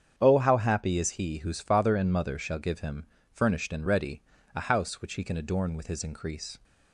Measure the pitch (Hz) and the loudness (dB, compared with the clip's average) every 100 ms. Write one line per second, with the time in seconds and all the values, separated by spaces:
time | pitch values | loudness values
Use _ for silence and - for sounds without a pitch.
0 | _ _ 131 139 131 127 113 107 95 87 | _ _ 6 6 6 4 4 2 2 0
1 | 82 - 90 78 85 82 - 104 110 104 | -2 -4 -6 -4 -6 -6 2 2 4 2
2 | 92 90 76 67 - 80 87 82 78 71 | 2 2 0 -6 -6 -4 -4 -4 -6 -8
3 | - _ _ - 117 80 - 78 80 101 | -14 _ _ 0 0 0 -4 -4 0 0
4 | 69 73 _ _ _ - - 120 87 - | 0 -10 _ _ _ -10 0 0 0 -8
5 | - - 92 85 78 92 90 80 - 80 | -10 -8 -4 -6 -2 -2 -2 -4 -6 -6
6 | 80 73 - 73 - - _ _ _ | -6 -8 -8 -8 -12 -16 _ _ _